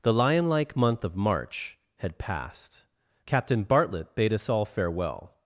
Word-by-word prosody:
The 115 -2 +5
lion 155 +9 +4
like 150 -2 +1
month 120 -2 +2
of 85 - -4
March 100 0 -2 0.2
had - - -7
passed. - - -9 0.4
Captain 115 -5 +1
Bartlett 95 -3 +2
bade 110 -1 +2
us 110 +2 -2
all 110 -3 +2
farewell. 85 -4 -4
110 Hz, 155 wpm, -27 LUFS, 100-125 Hz, 0.4 s, The